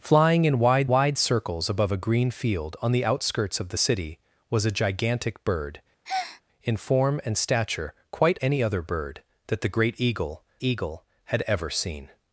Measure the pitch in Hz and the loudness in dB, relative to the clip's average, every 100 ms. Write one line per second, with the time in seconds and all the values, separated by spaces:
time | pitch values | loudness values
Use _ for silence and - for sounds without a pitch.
0 | - 151 160 170 160 131 120 131 139 127 | 6 6 6 4 4 4 4 4 4 4
1 | 143 139 - 117 - 82 80 104 101 98 | 4 0 0 0 0 -4 -2 0 0 0
2 | 110 117 127 - 120 92 78 - 120 123 | 0 2 0 0 -2 -2 -4 -4 0 2
3 | 113 135 - - 101 - 92 87 - 104 | 0 0 -2 -2 -2 -4 -6 -2 0 0
4 | 80 - _ _ _ 117 107 98 107 98 | -4 -10 _ _ _ 0 0 0 -2 0
5 | 113 120 117 - - 85 73 76 _ _ | -2 -2 -4 -4 -2 -2 -4 -10 _ _
6 | - 762 719 - _ _ - 110 - 131 | -6 -6 -6 -14 _ _ -4 -4 0 2
7 | 135 147 - 107 - 120 110 - 76 _ | 2 -2 -4 -4 0 0 -2 -4 -8 _
8 | _ - 160 185 131 143 113 95 80 82 | _ 0 2 2 0 0 0 -2 -2 -4
9 | 71 71 _ _ - 110 113 113 113 - | -4 -12 _ _ -6 -2 0 0 0 2
10 | 123 110 78 76 _ _ 127 117 82 80 | -2 0 -4 -6 _ _ -4 -2 -4 -8
11 | _ _ - 117 - 98 80 - 92 76 | _ _ -4 -2 0 0 -2 -4 -6 -8
12 | 69 _ _ | -12 _ _